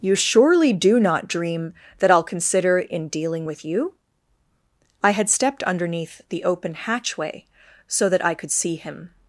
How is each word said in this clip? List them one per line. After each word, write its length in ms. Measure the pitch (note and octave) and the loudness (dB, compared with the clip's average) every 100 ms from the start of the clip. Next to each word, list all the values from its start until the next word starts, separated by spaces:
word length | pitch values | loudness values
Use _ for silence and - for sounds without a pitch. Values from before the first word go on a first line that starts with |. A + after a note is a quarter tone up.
You 140 | F#3+ | 0
surely 580 | G3 - A3+ C#4+ F4 D4+ | 0 4 4 6 6 4
do 260 | F#3 F#3 A#3+ | 4 4 4
not 280 | G3 D#3+ - | 4 0 -4
dream 460 | E3+ E3+ E3 E3 - - _ | -6 -4 -6 -8 -14 -20 _
that 120 | F#3+ | 4
I'll 120 | F3 | 4
consider 560 | E3+ F3+ - F#3+ F3+ F3+ | 4 -6 0 0 2 0
in 280 | - E3+ D#3 | 0 -8 -6
dealing 400 | D#3 D#3+ E3 D#3 | -6 -4 -6 -8
with 180 | D3+ | -10
you?" 300 | D#3 F3+ F4 _ _ _ _ _ _ _ _ _ _ _ | -4 -4 -4 _ _ _ _ _ _ _ _ _ _ _
I 80 | G3+ | 0
had 180 | G#3 G#3 | 2 0
stepped 320 | - C4 C#4 | 0 0 -2
underneath 580 | - F3+ F3 E3+ D#3+ - - | -4 -4 -4 -6 -8 -16 -10
the 140 | E3+ | -4
open 300 | F3+ F3 F3 | -2 -2 -4
hatchway 720 | D#3+ - A#3+ - - D#3 - _ _ - - _ | -8 -6 -4 -6 -6 -8 -10 _ _ -20 -20 _
so 240 | - G3 | -2 0
that 140 | F3+ F3 | 2 0
I 80 | |
could 180 | E3 - | -4 -6
see 240 | - F3 D#3+ | -4 -4 -6
him. 360 | D#3+ C#3+ F3+ _ | -10 -14 -18 _